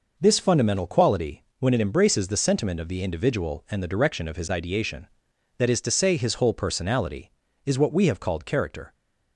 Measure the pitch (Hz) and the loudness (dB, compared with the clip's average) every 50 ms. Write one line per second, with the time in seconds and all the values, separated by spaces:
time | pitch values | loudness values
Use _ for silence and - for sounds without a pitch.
0 | _ _ _ _ 156 208 214 - - 202 180 147 117 104 101 98 87 - - - | _ _ _ _ 4 4 4 4 2 4 4 4 4 4 2 0 -2 0 4 4
1 | - 156 104 87 82 76 - - _ _ _ _ 131 131 127 117 107 98 104 170 | 4 6 4 0 -2 -6 -8 -14 _ _ _ _ 0 2 2 2 0 2 2 4
2 | 202 104 - 110 95 87 104 - - - 202 196 117 98 87 80 82 82 92 92 | 4 4 2 0 -2 -2 -2 -2 0 0 0 0 0 -4 -4 -4 -6 -6 -6 -4
3 | 95 95 85 80 98 135 117 104 85 78 73 69 _ - 107 98 90 85 92 104 | -4 -4 -4 0 0 0 0 0 -4 -4 -6 -8 _ -8 -6 -6 -4 -4 -2 0
4 | 135 156 - - 85 80 82 90 85 82 95 87 85 87 92 107 107 - - 71 | 0 0 -2 -4 -8 -8 -6 -8 -6 -4 -4 -4 -4 -4 -4 -4 -4 -6 -8 -12
5 | - _ _ _ _ _ _ _ _ _ _ _ 123 120 123 - - 120 - - | -16 _ _ _ _ _ _ _ _ _ _ _ 0 0 0 0 0 -2 -2 0
6 | 190 190 185 131 127 113 - - 127 117 104 - - 87 - - 82 92 120 135 | 2 0 0 0 -2 -4 -2 0 0 0 0 0 -4 -4 -4 -4 -4 -2 -2 -2
7 | 95 71 73 69 - _ _ _ _ _ _ _ _ 143 135 127 147 127 147 180 | -2 -4 -8 -10 -14 _ _ _ _ _ _ _ _ -4 0 2 0 2 2 2
8 | 208 156 101 - - 95 85 80 - - - 139 92 73 - - 67 - _ _ | 2 2 0 0 -2 -4 -4 -4 -4 -4 -2 -2 -2 -4 -8 -14 -16 -16 _ _
9 | _ _ _ _ _ _ _ | _ _ _ _ _ _ _